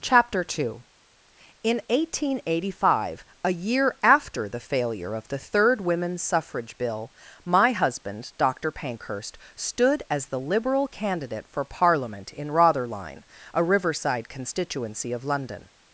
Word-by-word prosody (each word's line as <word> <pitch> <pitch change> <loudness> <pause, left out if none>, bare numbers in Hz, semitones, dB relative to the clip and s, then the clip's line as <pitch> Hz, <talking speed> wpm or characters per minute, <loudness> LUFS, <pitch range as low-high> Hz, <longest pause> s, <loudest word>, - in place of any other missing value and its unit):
CHAPTER 240 -7 +5
two 120 -9 -4 0.8
In 230 +1 +1
eighteen 275 0 0
eighty 165 +4 +1
five, - - +1 0.2
a 180 - +3
year 240 +10 +1
after 250 - +5
the 120 - -7
failure 115 -7 -3
of 110 0 -7
the 140 - -4
third 210 - +3
women's 175 0 -1
suffrage 130 -8 -2
bill, 115 -2 -4 0.3
my 190 +8 +5
husband, 125 - -2
Doctor 145 +4 +1
Pankhurst, 115 -7 -8 0.2
stood 260 +4 +2
as 145 -1 -2
the 130 -3 -4
Liberal 255 - +1
candidate 170 - -5
for 140 -2 -4
Parliament 130 - +1
in 145 +1 -9
Rotherline, 135 - +2 0.3
a 165 - +2
riverside 165 - +1
constituency 125 - -5
of 120 +2 -6
London. 140 -3 -4
155 Hz, 130 wpm, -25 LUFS, 120-200 Hz, 0.8 s, CHAPTER